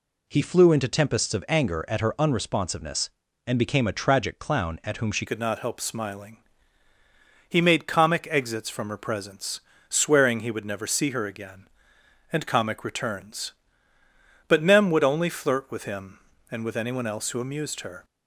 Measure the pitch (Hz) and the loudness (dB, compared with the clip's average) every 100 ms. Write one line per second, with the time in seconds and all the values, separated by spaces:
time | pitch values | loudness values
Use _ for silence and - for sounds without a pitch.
0 | _ _ _ 147 - 175 180 147 123 - | _ _ _ -4 2 6 8 6 2 0
1 | 143 117 - 101 - 160 120 82 - 110 | 0 0 -2 -4 -2 0 0 -2 -4 -2
2 | 110 - 156 113 - 117 87 82 78 - | -2 0 0 0 -2 -4 -2 -6 -8 -6
3 | - _ _ _ - 123 113 143 110 - | -6 _ _ _ -2 0 2 2 0 0
4 | - 135 107 - - 147 85 82 - - | 2 2 2 -8 -4 -2 -2 -6 -8 -4
5 | 110 - 101 110 113 107 123 - - 113 | -4 -4 -4 -4 -4 -2 -6 -6 -8 -6
6 | 107 101 101 110 _ _ _ _ _ _ | -8 -8 -16 -20 _ _ _ _ _ _
7 | _ _ _ _ _ 175 175 165 - - | _ _ _ _ _ 4 6 4 2 4
8 | 160 165 - 151 120 113 - - 104 104 | 4 2 0 -2 -2 -6 -6 -8 -8 -8
9 | - 107 98 95 - - _ _ _ - | -4 -6 -6 -12 -10 -10 _ _ _ -2
10 | - 147 131 117 117 110 104 101 107 - | 4 6 6 2 -4 -6 -6 -8 -4 -2
11 | 147 127 104 98 98 95 - _ _ _ | -2 -2 -6 -8 -16 -18 -20 _ _ _
12 | _ _ _ 160 - 127 110 107 110 - | _ _ _ -4 0 0 0 -4 -6 -4
13 | 123 98 101 - - _ _ _ _ _ | -6 -6 -10 -12 -12 _ _ _ _ _
14 | _ _ _ _ _ 160 165 202 202 160 | _ _ _ _ _ 2 6 6 6 4
15 | 139 156 170 - 151 131 - 113 - 98 | 4 2 -2 -2 0 -2 -2 -10 -8 -8
16 | 95 - _ _ _ 117 113 117 113 127 | -10 -20 _ _ _ -6 -4 -4 -4 -4
17 | 117 107 - 123 127 147 147 - 98 90 | -4 -6 -6 -6 -6 -6 -8 -10 -12 -14
18 | _ _ | _ _